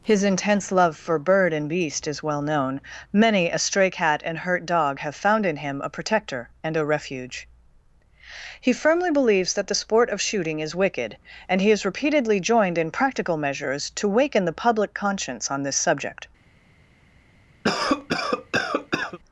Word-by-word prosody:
His 215 -3 +3
intense 200 +1 +1
love 175 -4 +4
for 165 -2 -2
bird 185 +2 +4
and 150 -1 -3
beast 165 -3 -2
is 150 -1 -6
well 150 -1 -2
known; 140 -2 -2 0.3
many 205 -5 +4
a - - -1
stray 190 -2 +3
cat 160 -4 +1
and 165 - -5
hurt 180 0 -2
dog 160 -5 +1
have 150 -2 -6
found 210 +6 +2
in 165 -5 -1
him 140 -1 -6
a - - -5
protector 170 - -3
and 160 0 -3
a 155 - +1
refuge. 135 - -5 1.1
He 255 - +3
firmly 320 +9 +2
believes 220 - +3
that 200 -2 -2
the 200 0 0
sport 235 +1 +3
of 205 -2 -2
shooting 160 -8 -1
is 155 +1 -6
wicked, 190 0 -1 0.3
and 185 +1 +2
he 210 +3 +5
has 210 -3 +2
repeatedly 225 +2 +1
joined 195 -2 +2
in 160 -1 0
practical 220 -10 -1
measures 140 -1 -3
to 210 - -1
waken 230 -1 +2
the 165 - -1
public 220 +2 +1
conscience 195 -10 -3
on 140 0 -3
this 135 -1 -1
subject. - - -1
180 Hz, 160 wpm, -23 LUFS, 150-210 Hz, 1.1 s, he